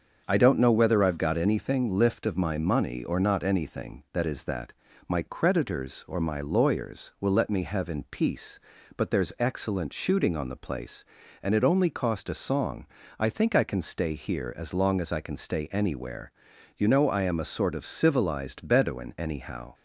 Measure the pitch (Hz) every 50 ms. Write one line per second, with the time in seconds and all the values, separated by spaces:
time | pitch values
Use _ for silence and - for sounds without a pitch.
0 | _ _ _ _ _ - 98 101 123 127 135 80 123 120 113 107 117 107 110 104
1 | 101 92 85 - - 80 82 82 85 101 110 104 - - 139 131 127 110 92 98
2 | 117 117 - - - 110 82 92 90 82 78 76 80 90 113 131 104 65 60 62
3 | 58 - 87 92 95 104 101 82 76 95 98 90 78 69 - 64 57 55 55 71
4 | - _ - 90 82 80 73 65 - - 69 60 58 - - _ _ _ - -
5 | - - 87 87 85 _ - - - 175 190 175 135 - 90 69 65 67 - -
6 | - - 82 90 82 80 76 71 71 73 85 110 135 147 110 69 55 50 - -
7 | - - _ _ 98 98 95 110 - - 104 95 87 78 104 101 87 85 80 73
8 | 67 _ - - 165 113 71 - - - - - _ - - - - - - -
9 | 110 - - 101 92 82 - _ 120 127 - - - 113 101 95 82 71 - -
10 | - - 190 196 147 104 82 78 67 64 64 - - - 67 60 58 - - -
11 | - _ - - - - - - - 98 107 107 113 139 180 190 185 170 - -
12 | - 117 110 101 - - 80 - - - 139 143 123 76 58 57 62 _ - -
13 | - - - - 110 113 - - 226 226 - 156 113 - - 95 - - - -
14 | 92 80 78 76 - - 92 76 64 60 58 - 85 - - 90 95 98 95 92
15 | 85 - 85 78 - - 76 73 - - 90 80 76 - - 101 107 92 73 62
16 | 62 62 58 53 55 - _ _ _ - - - - - _ _ 101 107 131 139
17 | 147 - 82 101 95 90 85 82 78 - - - 104 90 73 78 - - - -
18 | - 160 139 135 101 85 76 71 69 67 - - - 76 117 135 127 87 65 62
19 | 62 60 - - 85 80 76 67 - - 64 58 60 60 - _